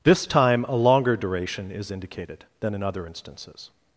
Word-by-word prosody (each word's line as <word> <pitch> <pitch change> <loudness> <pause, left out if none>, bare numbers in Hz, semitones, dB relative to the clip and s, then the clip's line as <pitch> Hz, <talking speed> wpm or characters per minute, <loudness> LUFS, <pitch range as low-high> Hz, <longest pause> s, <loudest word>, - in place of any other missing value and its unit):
This 180 +3 +5
time 125 -8 +3
a 130 - -3
longer 125 +1 +4
duration 95 -1 -6
is 105 +1 -10
indicated 95 -2 -12
than 110 -2 -4
in 100 - -8
other 95 -3 -6
instances. 85 0 -16
105 Hz, 165 wpm, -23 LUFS, 95-125 Hz, -, This